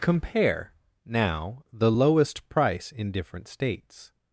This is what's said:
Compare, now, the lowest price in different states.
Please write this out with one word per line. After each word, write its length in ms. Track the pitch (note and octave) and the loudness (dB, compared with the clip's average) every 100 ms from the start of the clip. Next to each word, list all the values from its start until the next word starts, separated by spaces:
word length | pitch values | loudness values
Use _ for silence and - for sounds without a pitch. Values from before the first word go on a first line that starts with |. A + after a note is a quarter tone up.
Compare, 720 | - F3 - A3+ D#3 D#2+ - _ _ _ | 2 0 -2 0 0 -2 -10 _ _ _
now, 560 | - A#2 G2+ D#2+ F2 B2+ _ | -6 0 0 -2 -8 -12 _
the 180 | A2 A2+ | 0 2
lowest 580 | A2+ C#3 D#3+ - - _ | 4 4 4 2 -2 _
price 440 | - C3 F2 - | 0 0 0 -8
in 180 | A#2 G#2 | -8 -6
different 380 | F#2+ - F2+ - | -4 -6 -14 -16
states. 640 | - C3 F#2 _ - - _ _ | -6 -6 -6 _ -20 -20 _ _